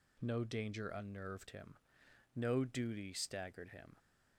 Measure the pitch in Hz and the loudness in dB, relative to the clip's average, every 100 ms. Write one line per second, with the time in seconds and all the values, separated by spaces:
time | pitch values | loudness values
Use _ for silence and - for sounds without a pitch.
0 | _ - 117 117 117 113 107 104 107 101 | _ -4 0 2 2 0 0 0 -2 -2
1 | 101 101 95 95 - 98 98 - _ - | -4 -4 -4 -4 -6 -10 -10 -16 _ -20
2 | - - - 123 120 127 127 123 120 104 | -20 -20 -8 2 6 6 6 2 2 0
3 | 98 90 - 98 92 90 90 - - - | -2 -2 -2 -2 -4 -6 -8 -10 -14 -18
4 | _ _ _ | _ _ _